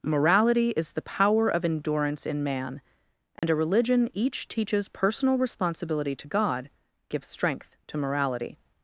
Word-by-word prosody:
Morality 205 +11 +4
is 160 -7 -3
the 155 - -3
power 215 +3 +3
of 170 +2 +1
endurance 150 -3 -1
in 145 0 -2
man; 135 -1 -4 0.5
and 165 0 -1
a - - +4
religion 235 +10 +3
each 245 +7 -2
teaches 205 -2 -1
personal 260 +7 +1
responsibility 165 - -2
to 140 - -13
God 145 -8 -1 0.4
gives - - -5
strength - - -3
to 150 - -6
morality. 135 -4 -2
165 Hz, 145 wpm, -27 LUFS, 145-215 Hz, 0.5 s, Morality